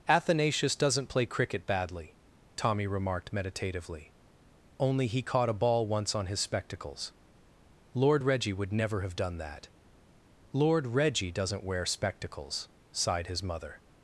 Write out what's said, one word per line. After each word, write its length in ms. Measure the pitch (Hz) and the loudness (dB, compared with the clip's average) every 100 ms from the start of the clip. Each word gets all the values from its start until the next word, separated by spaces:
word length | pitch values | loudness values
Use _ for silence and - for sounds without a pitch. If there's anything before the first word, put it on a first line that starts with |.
| - | 6
"Athanasius 680 | 165 - 160 151 - 139 | 4 6 4 4 2 0
doesn't 320 | - 147 127 127 | 2 2 2 0
play 180 | 127 | 0
cricket 400 | 120 - 123 101 - | 0 0 0 -2 0
badly," 500 | 95 90 87 78 - - - - | 0 -2 -6 -12 -20 -20 -20 -16
Tommy 320 | - 120 104 101 | -2 0 2 0
remarked 440 | 98 95 90 - | 0 0 -2 -4
meditatively, 800 | 104 95 - 95 90 82 80 76 - - - - - - - | -4 -4 -4 -4 -4 -8 -12 -14 -20 -20 -20 -20 -20 -20 -2
"only 280 | 135 135 127 | 0 2 0
he 140 | 131 | 0
caught 280 | 120 131 120 | 0 2 2
a 40 | |
ball 340 | 104 120 117 107 | 2 2 2 2
once 280 | 107 104 | 0 0
on 100 | 107 | -2
his 160 | 95 101 | -2 -4
spectacles. 720 | - 104 - 92 73 69 - - - - - - - - - | -2 -4 -4 -10 -10 -10 -12 -14 -20 -20 -20 -20 -20 -20 -8
Lord 300 | 123 139 151 | 2 4 4
Reggie 300 | 131 131 107 | 2 2 0
would 200 | 95 98 | -2 0
never 300 | 107 110 104 | 0 0 0
have 120 | 95 | -2
done 240 | 87 92 85 | -2 -4 -4
that." 300 | 78 73 - - - - - - - - - | -8 -12 -18 -20 -20 -20 -20 -20 -20 -20 -6
"Lord 340 | 135 156 160 127 | 2 4 4 2
Reggie 460 | 123 156 120 90 | 2 2 2 -2
doesn't 320 | 87 95 101 | -2 -2 -2
wear 200 | 92 90 | -2 -2
spectacles," 840 | 90 - 101 - - - 71 - - - - | -2 0 -2 -2 -8 -8 -8 -8 -10 -18 -12
sighed 340 | - - 87 87 | -2 0 0 -2
his 160 | 87 | -4
mother. 400 | 95 82 76 - - - | -4 -4 -8 -14 -20 -20